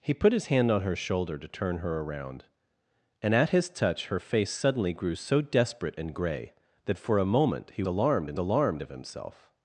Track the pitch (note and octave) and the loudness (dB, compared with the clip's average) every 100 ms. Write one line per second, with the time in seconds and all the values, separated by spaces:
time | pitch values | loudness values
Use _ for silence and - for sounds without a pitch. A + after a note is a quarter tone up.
0 | - C#3+ G3+ A#3 - C3 A#2+ G#2 F#2 E2+ | -2 2 4 2 2 4 6 4 2 -4
1 | - F#2 E2+ D2+ - - F#2+ F2 E2+ D#2+ | -2 -2 -2 -6 -10 -4 -4 -2 -2 -4
2 | D2+ D2 C2+ C2 _ _ _ _ _ _ | -4 -8 -8 -12 _ _ _ _ _ _
3 | _ _ G#2+ A2+ D3+ F3+ F3 - G2+ E2+ | _ _ 2 4 4 2 0 0 0 0
4 | - F#2 - A2+ G2+ - C#3 C3 F#2 E2 | -4 -6 0 0 0 0 0 2 -2 -2
5 | F#2 E2 - C#3+ D3 B2+ A#2 - E2 - | -4 -4 0 0 2 2 2 -2 -6 -4
6 | D#2+ D2+ F2 C#2+ A1+ _ _ _ - G2 | -8 -4 -4 -4 -10 _ _ _ -6 -4
7 | - G#2 F#2+ A#2+ D3 C2+ - - F#2+ F#2 | 2 2 4 4 2 0 -8 -4 -2 0
8 | C3 A#2+ D#2 D2+ F2+ B2 C3+ D2+ C#2+ C2 | 0 0 -2 -4 0 0 0 -2 -8 -12
9 | - - G1+ - _ _ | -12 -12 -12 -14 _ _